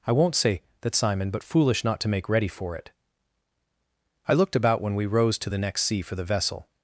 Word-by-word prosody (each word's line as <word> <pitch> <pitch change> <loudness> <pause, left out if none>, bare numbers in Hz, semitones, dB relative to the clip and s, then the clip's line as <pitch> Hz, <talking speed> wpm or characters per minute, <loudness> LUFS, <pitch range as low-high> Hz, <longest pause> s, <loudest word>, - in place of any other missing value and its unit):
"I - - +2
won't 160 +6 +3
say 105 -10 +2 0.2
that, 120 -1 -3
Simon, 100 -4 +1
but 110 +2 -6
foolish 140 -9 +2
not 110 -2 -1
to 110 - -1
make 100 -2 -2
ready 110 -1 +2
for 85 0 -8
it." - - -13 1.4
I - - +4
looked 190 +1 +3
about 115 -2 +3
when 105 -1 -3
we 105 +1 -1
rose 110 +1 +2
to 100 - -6
the 100 - -4
next 100 +2 -1
sea 105 -4 0
for 90 - -9
the 95 - -5
vessel. 100 +1 -2
105 Hz, 230 wpm, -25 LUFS, 100-115 Hz, 1.4 s, I